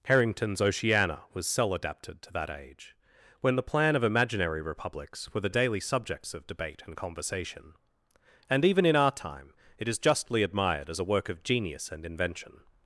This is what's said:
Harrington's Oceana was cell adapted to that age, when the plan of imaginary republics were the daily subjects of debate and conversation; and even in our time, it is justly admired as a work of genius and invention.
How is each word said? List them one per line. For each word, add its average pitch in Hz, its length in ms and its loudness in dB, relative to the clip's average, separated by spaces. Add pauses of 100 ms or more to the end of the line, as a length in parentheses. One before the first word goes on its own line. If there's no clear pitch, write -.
Harrington's 113 560 2
Oceana 101 600 2 (100)
was 92 120 -6
cell 110 280 0
adapted 82 480 -8
to - 100 -20
that 82 180 -4
age, 69 460 -16 (460)
when 127 140 2
the 127 80 0
plan 151 320 2
of 123 80 2
imaginary 107 580 2
republics 78 720 -10
were 107 80 -2
the 98 80 -2
daily 117 300 0
subjects - 540 -6
of 82 140 -14
debate 80 380 -10
and 82 120 -14
conversation; 82 760 -8 (760)
and 139 160 4
even 190 200 6
in 160 100 6
our 139 160 6
time, 69 420 -12 (240)
it 110 100 -4
is 113 120 -2
justly 117 440 2
admired 90 460 0
as 82 100 -6
a 95 40 -2
work 98 260 0
of 87 140 -10
genius 101 480 -4
and 80 140 -10
invention. 85 560 -6 (240)